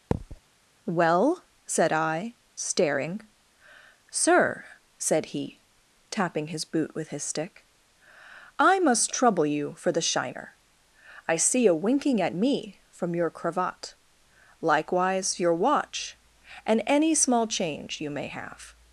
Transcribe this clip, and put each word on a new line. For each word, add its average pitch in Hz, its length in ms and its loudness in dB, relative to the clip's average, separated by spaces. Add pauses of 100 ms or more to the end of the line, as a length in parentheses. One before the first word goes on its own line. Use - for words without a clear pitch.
(840)
"Well?" 175 600 2 (200)
said 165 260 0
I, 160 440 -2 (200)
staring. 156 680 -2 (920)
"Sir," 311 540 2 (320)
said 156 280 0
he, - 360 -10 (480)
tapping 160 380 -4
his 160 180 -8
boot - 280 -4
with 156 140 -8
his 143 160 -10
stick, - 420 -8 (960)
"I 370 200 6
must 262 320 2
trouble 185 340 4
you 147 300 -4
for - 160 -2
the 165 100 0
shiner - 540 -4 (720)
I 165 100 2
see 247 280 2
a 180 80 8
winking 233 460 2
at 160 160 -2
me 208 460 -2 (100)
from 175 240 -4
your 170 140 0
cravat, - 680 -6 (640)
likewise 180 800 0
your 170 140 4
watch - 640 -2 (480)
and 220 200 2
any 302 280 2
small 233 340 2
change - 540 -6
you 147 80 -6
may 139 180 -8
have." - 480 -14 (160)